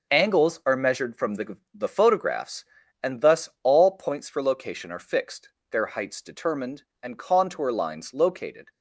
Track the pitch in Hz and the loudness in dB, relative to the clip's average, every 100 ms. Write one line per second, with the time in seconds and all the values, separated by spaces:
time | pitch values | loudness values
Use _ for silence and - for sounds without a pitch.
0 | _ 143 202 190 160 - - 131 131 127 | _ 2 4 4 2 0 -2 2 0 0
1 | 127 113 117 104 107 95 _ 104 104 - | -6 -4 -6 -4 -8 -12 _ -8 -4 2
2 | 226 208 76 58 62 - _ _ _ _ | 4 4 -2 -6 -10 -16 _ _ _ _
3 | 131 123 147 160 - _ 131 147 190 190 | -8 4 4 4 -2 _ 4 6 6 2
4 | - 143 - 147 135 131 107 85 87 87 | -8 -6 -6 -4 -2 -2 -6 -12 -10 -12
5 | - 151 - - _ _ _ 117 107 117 | -4 -4 -4 -18 _ _ _ -4 -4 -6
6 | 101 - - - 165 147 127 143 _ _ | -10 -12 -16 -8 -6 -6 -8 -12 _ _
7 | 123 120 - 185 180 - 135 110 80 78 | -16 -14 0 2 2 -2 -2 -2 -4 -6
8 | 85 135 175 180 82 - - _ | -14 0 0 0 -14 -14 -20 _